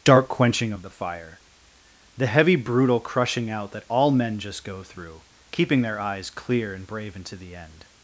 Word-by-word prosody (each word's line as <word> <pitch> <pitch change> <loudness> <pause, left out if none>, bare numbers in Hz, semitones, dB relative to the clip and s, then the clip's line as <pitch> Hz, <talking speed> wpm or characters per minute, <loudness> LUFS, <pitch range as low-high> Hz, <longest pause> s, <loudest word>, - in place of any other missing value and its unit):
Dark 130 -2 +8
quenching 120 -3 +2
of 100 -3 -9
the 95 - -15
fire! 85 -3 -10 0.7
The 130 - 0
heavy, 160 +7 +6
brutal 120 -1 +2
crushing 125 -1 -1
out 105 -2 -7
that 105 - -11
all 135 +5 +4
men 115 -5 +1
just 100 0 -9
go 95 -2 -11
through, 85 -3 -17 0.3
keeping 150 -7 +2
their 110 -3 -3
eyes 100 -3 -5
clear 115 -5 -3
and 95 0 -14
brave 105 -1 -10
into 95 +1 -12
the 90 -1 -17
end! 80 -2 -18
110 Hz, 185 wpm, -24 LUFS, 95-125 Hz, 0.7 s, Dark